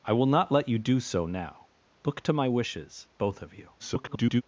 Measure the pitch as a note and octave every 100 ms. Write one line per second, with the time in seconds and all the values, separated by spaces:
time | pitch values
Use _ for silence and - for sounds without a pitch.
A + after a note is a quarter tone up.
0 | - A#2 C3+ D3 F#3 C#3+ C#3+ A#2 A2 B2+
1 | - F#2 E2+ F#2 D#2+ - - _ _ _
2 | - - - D#3 C3 A#2+ A#2 E2+ D2 -
3 | - _ G2+ G2 E2 G2 - _ - -
4 | - - A#2 A#2+